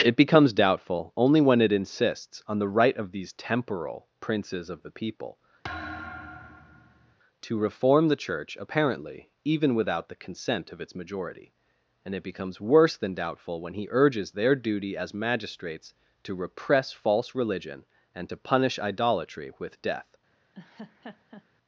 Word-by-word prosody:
It 120 0 +5
becomes 145 -1 +8
doubtful 95 -5 +1
only 140 +6 +6
when 130 -4 +6
it 110 -2 +5
insists 100 -2 -2
on 105 - -3
the 100 -1 0
right 115 +4 +4
of 105 -5 -7
these 95 -3 -10
temporal 120 +2 -5
'Princes 95 -5 -5
of - - -11
the - - -16
people' 110 0 -9 2.1
to 115 -2 -4
reform 135 +9 +4
the 145 - +3
Church - - -7
apparently - - -2 0.2
even 150 -4 +2
without 110 - -1
the - - -14
consent - - -6
of - - -15
its - - -12
majority; - - -10 0.5
and 95 - -8
it 95 - -7
becomes 95 0 -10
worse 160 +8 +6
than 95 - -5
doubtful 85 -1 -7
when 85 +1 -11
he 105 -2 -8
urges 125 -7 +3
their 125 +7 +3
duty 105 -6 -4
as 90 - -7
magistrates 110 0 -5 0.3
to 100 - -8
repress 135 - 0
false 115 +6 -1
religion 105 - -4 0.3
and - - -11
to - - -10
punish 130 -1 +1
idolatry 110 +3 -2
with - - -12
death. - - -6
110 Hz, 145 wpm, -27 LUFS, 95-130 Hz, 2.1 s, becomes